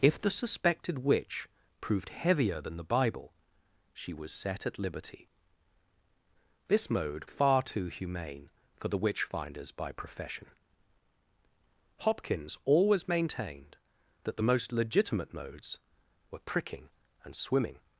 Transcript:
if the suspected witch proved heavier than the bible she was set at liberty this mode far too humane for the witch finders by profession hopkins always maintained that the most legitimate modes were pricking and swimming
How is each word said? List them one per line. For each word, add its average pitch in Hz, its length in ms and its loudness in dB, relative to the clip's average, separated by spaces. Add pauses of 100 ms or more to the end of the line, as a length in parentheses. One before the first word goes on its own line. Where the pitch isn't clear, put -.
if 143 180 6
the 208 120 2
suspected 170 720 -2
witch - 440 0 (320)
proved - 300 -2
heavier 135 500 2
than 80 160 -6
the 82 80 -8
bible 107 500 0 (600)
she - 200 -10
was 76 180 -8
set - 340 -4
at 127 140 -4
liberty 85 500 -6 (1400)
this 214 200 2
mode 78 360 -2
far 135 360 4
too 98 260 -2
humane 82 640 -6 (280)
for - 100 -6
the 98 100 0
witch 101 260 0
finders 73 500 -6
by 76 180 -6
profession - 560 -10 (1500)
hopkins 90 680 0
always 180 440 6
maintained 107 680 -2 (480)
that - 140 -4
the 104 60 0
most 120 300 4
legitimate 117 640 2
modes 73 460 -10 (500)
were 90 160 -10
pricking - 440 -4 (340)
and 76 120 -12
swimming 113 460 0 (180)